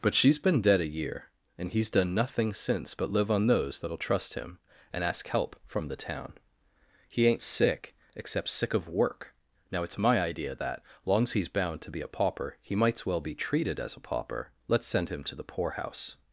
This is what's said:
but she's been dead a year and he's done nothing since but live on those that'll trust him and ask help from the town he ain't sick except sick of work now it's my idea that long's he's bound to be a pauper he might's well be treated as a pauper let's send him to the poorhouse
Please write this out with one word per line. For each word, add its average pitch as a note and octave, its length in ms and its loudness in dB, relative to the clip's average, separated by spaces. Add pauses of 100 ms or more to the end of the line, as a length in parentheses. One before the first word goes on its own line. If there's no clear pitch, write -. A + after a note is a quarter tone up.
but G2+ 140 2
she's C#3+ 240 6
been F3 220 4
dead F#2+ 200 6
a E2 60 0
year D2+ 400 -4 (300)
and F2 140 -6
he's A2 200 0
done F2+ 240 2
nothing A2 380 0
since - 420 -2
but - 180 -4
live G#2 180 2
on G#2 180 2
those E2+ 320 0
that'll E2 180 -6
trust - 360 -2
him - 240 -8 (340)
and F2+ 120 -4
ask - 240 -2
help - 360 -2
from - 220 -4
the C#2+ 100 -6
town - 380 -8 (760)
he A#2 180 2
ain't A#2 160 4
sick - 520 2 (220)
except - 320 -2
sick - 260 2
of F2+ 160 0
work - 460 -2 (360)
now F2+ 120 -2
it's - 160 -4
my A2 220 4
idea D#2 340 -2
that - 260 -4 (240)
long's G#2+ 280 4
he's G2+ 160 0
bound F2 340 -2
to - 80 -12
be D#2+ 100 -6
a D2 60 -6
pauper F2+ 540 -2
he - 140 -4
might's A2+ 300 2
well F2 160 0
be D2+ 140 -6
treated D3 440 -2
as A#1 160 -4
a - 60 -12
pauper A#1 500 -6 (160)
let's - 200 2
send F2 220 2
him D#2 160 -6
to - 100 -6
the D2+ 100 -10
poorhouse - 760 -4 (140)